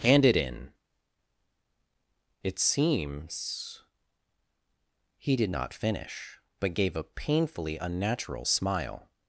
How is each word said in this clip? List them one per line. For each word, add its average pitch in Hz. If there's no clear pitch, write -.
"Hand 135
it 117
in. 65
It 95
seems..." 82
He 139
did 110
not 69
finish, -
but 92
gave 90
a 78
painfully 147
unnatural 87
smile. 82